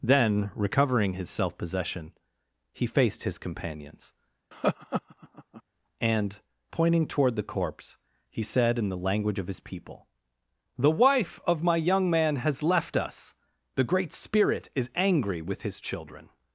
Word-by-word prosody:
Then, 110 -6 +4
recovering 110 -1 +2
his 90 -1 -6
self - - -1
possession, 85 -2 -4 0.6
he - - -1
faced - - +2
his - - -2
companions, 75 -3 -9 1.9
and, 105 -3 0 0.3
pointing 165 -1 +3
toward 130 -5 +2
the 105 - -1
corpse, 90 -6 -5 0.3
he 110 - -4
said, 120 +1 +3
in 105 -3 0
the 95 - -4
language 100 +3 -1
of 95 - -4
his 95 - -5
people: - - -13 0.7
"The 140 +4 +5
wife 250 - +4
of 170 -2 +2
my 170 -1 +3
young 185 +3 +2
man 160 -3 +3
has 140 +2 -1
left 170 +1 +1
us! - - -3 0.4
The 130 - +3
Great 185 +3 0
Spirit 210 0 +1
is 125 -3 -1
angry 145 - +2
with 95 +4 -6
his - - -5
children." - - -8
120 Hz, 140 wpm, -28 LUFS, 100-165 Hz, 1.9 s, The